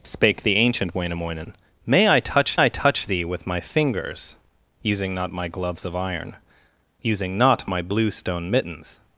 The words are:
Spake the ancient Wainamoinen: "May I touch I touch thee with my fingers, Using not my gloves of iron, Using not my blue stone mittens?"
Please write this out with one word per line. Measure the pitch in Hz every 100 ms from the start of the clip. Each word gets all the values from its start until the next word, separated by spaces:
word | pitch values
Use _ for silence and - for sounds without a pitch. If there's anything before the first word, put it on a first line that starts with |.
Spake | - - 110 104
the | 113
ancient | 101 120 - 92
Wainamoinen: | 90 87 85 82 80 80 - _ _
"May | - 147 214
I | 143
touch | - 143 143 -
I | 135
touch | - 143 -
thee | - 90
with | 85 90
my | - 90
fingers, | - 156 147 92 - 78 - - _ _ _ _
Using | 107 101 95
not | 92 90
my | 90 87
gloves | 90 90 85
of | 90
iron, | 87 92 87 - - _ _ _ _ _ _
Using | 113 101 92 95
not | 131 117 -
my | 90
blue | 87 107 110
stone | - - 87 87
mittens?" | 123 87 82 - - _